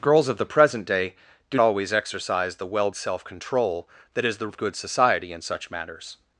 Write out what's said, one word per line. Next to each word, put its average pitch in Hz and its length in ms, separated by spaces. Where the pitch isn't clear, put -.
Girls 147 260
of 117 120
the 107 80
present 143 380
day 92 280
do 135 80
always 98 320
exercise 95 640
the 95 100
well 101 280
self - 280
control 92 640
that 120 120
is 110 120
the 107 120
of 104 100
good 104 200
society 98 560
in 82 100
such - 300
matters. 85 460